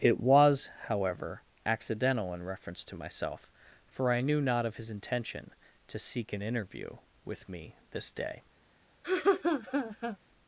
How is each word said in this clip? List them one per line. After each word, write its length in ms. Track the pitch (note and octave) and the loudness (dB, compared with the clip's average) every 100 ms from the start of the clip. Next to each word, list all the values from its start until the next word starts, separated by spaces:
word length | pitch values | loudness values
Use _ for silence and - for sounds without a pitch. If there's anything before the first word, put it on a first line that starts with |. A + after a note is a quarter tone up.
It 180 | B2 - | 6 4
was, 480 | B2 C#3 D3 C#3 - - - | 6 8 8 6 -2 -8 -2
however, 560 | G#2 F#2+ F2 E2 F2+ _ _ | 0 0 -2 -8 -10 _ _
accidental 720 | - A2+ - A2 B2+ B2+ F#2 | -2 -2 -2 0 2 2 -2
in 100 | F2 | -4
reference 400 | F2 F#2+ - F2+ | -6 -8 -8 -10
to 120 | - F2 | -10 -10
myself, 540 | D#2 - D2+ D2+ - _ - - _ | -8 -4 -4 -6 -14 _ -20 -20 _
for 180 | - C3 | -2 2
I 80 | A#2+ | 2
knew 220 | C3+ D3+ | 2 2
not 240 | C3+ A#2+ | 4 2
of 120 | A#2 | 0
his 140 | G#2+ A2 | -4 -8
intention 640 | G#2 - B2 A#2+ - - - - _ - | -8 -2 -4 -2 -10 -12 -20 -20 _ -8
to 100 | G#2+ | -4
seek 320 | - B2+ A2 | -2 -2 -4
an 100 | G2+ | -4
interview 500 | G#2 A#2+ G2 A1+ G1+ - _ _ | -2 -2 -4 -8 -10 -12 _ _
with 240 | - G2+ - | -10 -10 -8
me 260 | F2+ E2 - _ | -10 -12 -18 _
this 220 | F#2 F#2 | -6 -4
day." 300 | - - - _ _ _ _ _ _ - F4+ G4 - F4 C#4+ G#3+ C#4+ A3+ G#3+ A#3 G3+ _ _ | -4 -6 -6 _ _ _ _ _ _ -2 2 4 4 2 0 -2 -2 -2 -6 -8 -8 _ _